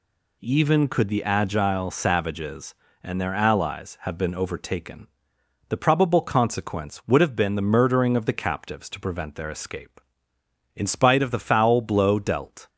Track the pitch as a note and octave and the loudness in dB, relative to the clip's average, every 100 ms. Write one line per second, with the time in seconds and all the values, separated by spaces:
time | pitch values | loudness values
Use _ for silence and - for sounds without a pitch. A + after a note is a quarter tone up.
0 | _ _ _ _ A#2 C#3+ D3 D#3 C#3+ - | _ _ _ _ -2 0 2 2 2 0
1 | G2+ G#2 G2 G2+ G2+ G#2+ G2 F#2+ F#2 - | 0 -2 0 0 2 0 0 0 -4 -2
2 | G2 F2 E2 D2 D2+ D2 - _ _ _ | 0 0 -2 -8 -10 -10 -16 _ _ _
3 | F2+ F#2 F#2 G2 G#2+ G#2+ D#2+ D2 D2 - | -8 -4 -4 2 2 2 0 -6 -14 -10
4 | - E2+ F2+ F2 F#2 E2+ - F2+ D#2+ - | -8 -2 -4 -2 -4 -6 -6 -8 -8 -18
5 | - _ _ _ _ _ _ - - D#3+ | -20 _ _ _ _ _ _ -2 0 2
6 | F#3 E3+ - C3 A#2 - - E2+ D2+ - | 4 2 2 0 2 -2 -8 -10 -10 -14
7 | - B2+ E3 G#2+ G2+ G2+ G2 A2+ B2+ B2+ | 2 4 4 2 0 0 2 4 4 2
8 | B2 B2 A2+ A2+ - D2 - D#2 - - | 2 0 -2 -4 -6 -6 -10 -14 -12 -8
9 | F#2+ F2 D2+ D2 D#2 D2+ - D2+ C#2 _ | -6 -6 -8 -8 -10 -10 -12 -14 -14 _
10 | _ _ _ _ _ _ _ - G2+ - | _ _ _ _ _ _ _ -6 -6 2
11 | B2+ C#3 C3 A#2 - A2 A2+ A#2+ A2 G2+ | 4 4 0 -4 0 4 4 2 2 2
12 | G2 G#2 G2+ D#2 C2+ - - | 4 2 -2 -6 -8 -18 -20